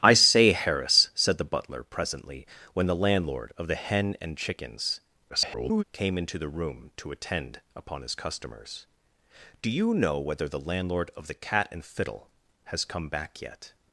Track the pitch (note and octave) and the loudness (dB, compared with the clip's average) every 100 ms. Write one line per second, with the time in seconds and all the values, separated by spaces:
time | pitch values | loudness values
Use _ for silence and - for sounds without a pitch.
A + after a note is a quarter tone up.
0 | A2+ A#2 - A#2 A2+ F#2 - D2 B1+ - | 10 10 8 8 8 6 0 0 4 4
1 | - - - E2+ D#2 - - B1+ - - | 4 2 0 2 -2 -4 -4 -12 -8 -4
2 | E2 - - C#2 - - - F#2 F2+ F2 | -4 -6 -10 -14 -16 -20 -6 0 2 2
3 | G2+ G2 D#2+ C2 A1+ - E2 D#2+ - G2+ | 4 4 2 -4 -8 -10 -4 -4 0 0
4 | G2+ - E2 D2+ - F#2 B1+ G#1+ - - | 0 -4 -8 -6 -6 -8 -10 -6 -6 -6
5 | _ _ _ - - - - A3 G#3 - | _ _ _ -2 -2 -2 0 0 0 -2
6 | F#2+ F2+ E2+ F2 D2+ D#2+ D#2+ A#1+ D#2 - | 0 0 -2 -4 -6 -4 -4 -6 -14 -14
7 | D2+ C#2+ - F2 B1+ A#1 _ - - D2 | -12 -10 -4 -4 -6 -14 _ -18 -12 -10
8 | B1+ - D#2+ - B1 A1 G#1 - - _ | -8 -8 -8 -8 -12 -14 -16 -18 -18 _
9 | _ _ _ - - _ A2 C#3 A3+ A3 | _ _ _ -20 -20 _ -2 0 2 4
10 | F#2 D2 C#2+ D2+ D2+ C#2+ D2 F2+ F#2 F2 | 2 2 -2 -2 -2 -4 -2 -2 0 -2
11 | F2 - D#2 D#2 - G#2+ - E2+ - - | -2 -6 -12 -12 0 0 0 -8 -10 -6
12 | G2 G#1 - _ _ _ - E2+ - F2+ | -6 -6 -16 _ _ _ -8 -6 -6 -6
13 | D#2 D2+ D#2 - B1 - - _ _ | -4 -6 -8 -12 -14 -14 -20 _ _